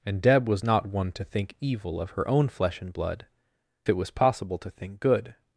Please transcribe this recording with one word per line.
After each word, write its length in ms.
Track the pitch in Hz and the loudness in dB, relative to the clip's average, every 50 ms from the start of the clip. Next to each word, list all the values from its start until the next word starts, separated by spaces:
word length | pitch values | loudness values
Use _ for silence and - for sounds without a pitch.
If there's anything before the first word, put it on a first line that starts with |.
| _ | _
And 160 | 104 101 95 | -4 -4 4
Deb 260 | - 123 135 135 123 110 | 4 6 6 6 4 2
was 140 | 104 98 | 0 0
not 240 | 113 117 110 107 - | 2 2 2 2 2
one 260 | 98 98 98 95 92 | 0 -4 -2 -2 -4
to 120 | - - 98 | -4 -8 -12
think 320 | - - 107 98 - - _ | -4 -4 -4 -4 -4 -8 _
evil 400 | 143 139 127 104 101 90 82 87 | -4 -4 -4 -4 -4 -6 -6 -4
of 120 | 87 101 | -6 -6
her 160 | - - - | -4 -4 -2
own 200 | - 131 147 147 | 2 2 2 2
flesh 340 | 135 - - 92 90 - - | 2 0 0 -2 -2 -2 -4
and 120 | 95 90 - | -12 -10 -6
blood, 320 | 82 80 87 87 - - _ _ _ _ _ _ _ _ _ _ _ _ - | -4 -4 -4 -4 -8 -12 _ _ _ _ _ _ _ _ _ _ _ _ 0
it 80 | 98 | 0
was 140 | 90 85 - | 0 -2 -6
possible 480 | _ - - 131 123 - - 92 92 85 | _ 2 2 2 2 0 -8 -8 -8 -8
to 120 | - 90 | -8 -12
think 300 | _ _ 95 95 101 101 | _ _ -14 -14 -12 -2
good. 340 | - 135 123 113 117 - - _ _ _ _ | 2 2 2 2 0 -8 -20 _ _ _ _